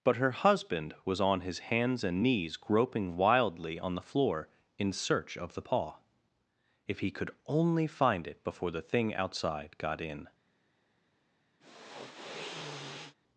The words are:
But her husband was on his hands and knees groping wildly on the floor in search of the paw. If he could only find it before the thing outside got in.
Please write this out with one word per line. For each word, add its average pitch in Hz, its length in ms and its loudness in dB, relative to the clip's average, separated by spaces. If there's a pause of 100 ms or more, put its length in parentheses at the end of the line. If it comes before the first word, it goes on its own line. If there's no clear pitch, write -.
But 120 140 6
her 131 140 4
husband 117 640 2 (100)
was 95 160 0
on 95 200 4
his 87 180 -6
hands 120 440 0
and 92 220 2
knees 104 320 2
groping 104 640 0
wildly 87 640 2
on 90 160 -4
the 90 60 -4
floor 90 480 0 (300)
in 98 160 0
search - 440 -2
of 87 180 -10
the 95 60 -6
paw. - 400 -4 (880)
If 101 120 -6
he 98 120 0
could - 200 -6 (160)
only 165 400 2
find 104 400 0
it - 160 -14
before 87 280 -4
the 80 100 -4
thing 113 340 0
outside 80 640 -4
got 78 240 -4
in. 76 280 -8 (3000)